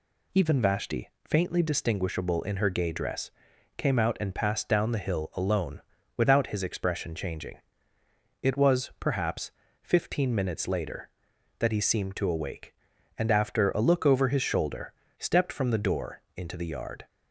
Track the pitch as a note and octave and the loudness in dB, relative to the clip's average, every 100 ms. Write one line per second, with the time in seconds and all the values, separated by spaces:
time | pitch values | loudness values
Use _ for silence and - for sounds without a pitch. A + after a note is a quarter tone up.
0 | _ _ _ F#3+ D#3+ C#3 G#2 G2 - B1 | _ _ _ 2 4 4 4 0 -2 -6
1 | - _ _ D#3 F3 F3 D#3+ D3 - G2+ | -6 _ _ 0 2 0 0 0 0 0
2 | F#2 - F2+ E2+ - G2 G2+ F2+ E2+ D#2+ | 0 -2 0 -2 -2 0 0 0 -2 -2
3 | C2+ - - _ _ _ _ - C#3 B2+ | -4 -6 -10 _ _ _ _ -4 0 2
4 | A2+ - G2+ - G#2+ G#2+ - G#2+ A2+ A2+ | 2 0 -4 -2 -2 -2 0 0 2 -2
5 | - E2+ D#2 - F#2+ G#2 D2+ C#2+ _ _ | -2 -2 -4 -2 0 2 0 -8 _ _
6 | _ - A#2 C#3 - G2+ F#2 - F#2 F2 | _ 0 4 4 2 -4 -4 -2 -2 -2
7 | E2 D#2+ F2+ D#2+ C#2+ - _ _ _ _ | -6 -6 -6 -6 -10 -14 _ _ _ _
8 | _ _ _ _ C3 C3+ C#3 C3 - - | _ _ _ _ -2 4 4 4 -2 -4
9 | D3+ G#2 E2 - - _ _ _ - F3 | -4 -2 -4 -4 -12 _ _ _ 0 0
10 | - - C3 A2+ F#2+ E2 - F#2 D2 - | 2 -2 0 0 0 -4 -2 -2 -4 -8
11 | - _ _ _ _ _ A2+ G#2+ - A2 | -12 _ _ _ _ _ 0 0 0 0
12 | G2 F#2+ G2 D#2+ C#2+ - - _ _ _ | -2 -2 -2 0 -4 -8 -16 _ _ _
13 | _ - A2 G#2+ G#2+ - G2 - A#2+ F3 | _ -4 2 2 2 2 2 2 2 4
14 | C#3+ C3 C3 C3+ - F#2+ D2+ A1+ - _ | 4 4 4 0 0 0 0 -4 -12 _
15 | _ _ - F3 - - B2+ A2+ G#2 D2+ | _ _ 0 0 0 -2 0 2 0 0
16 | B1+ - _ - F2 E2+ E2+ C#2 A1 A1 | -4 -10 _ -10 -8 -6 -4 -4 -8 -12
17 | - _ _ | -16 _ _